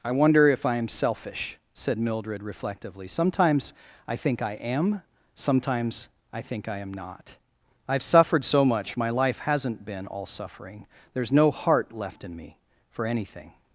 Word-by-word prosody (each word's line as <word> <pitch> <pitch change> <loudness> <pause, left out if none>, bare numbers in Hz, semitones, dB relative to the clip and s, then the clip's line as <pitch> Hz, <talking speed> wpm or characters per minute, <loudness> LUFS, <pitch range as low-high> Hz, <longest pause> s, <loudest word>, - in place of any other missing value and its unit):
'I 120 - -3
wonder 150 +2 +7
if 135 - +1
I 120 - +1
am 115 -1 -2
selfish?' - - -3 0.2
said - - -2
Mildred 110 -2 -4
reflectively. 100 -2 -9
'Sometimes 165 - +2 0.3
I 115 - -3
think 125 -1 -2
I 105 - -3
am, 150 - -1 0.3
sometimes 130 -4 0 0.2
I - - -6
think 105 - -8
I 100 -3 -5
am 100 -1 -9
not. 90 -2 -13 0.5
I've 135 0 0
suffered 165 -3 +6
so 140 -1 +5
much, 115 -4 0
my 115 -1 -1
life 130 +1 +1
hasn't 130 -8 -2
been 100 -2 -9
all 100 0 -9
suffering. 100 +3 -10 0.3
There's 125 0 -3
no 150 +1 +7
heart 120 - +1
left 100 -6 -9
in 85 -3 -11
me 80 - -16 0.3
for 115 - -5
anything. 115 -4 -5
120 Hz, 165 wpm, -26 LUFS, 105-140 Hz, 0.5 s, wonder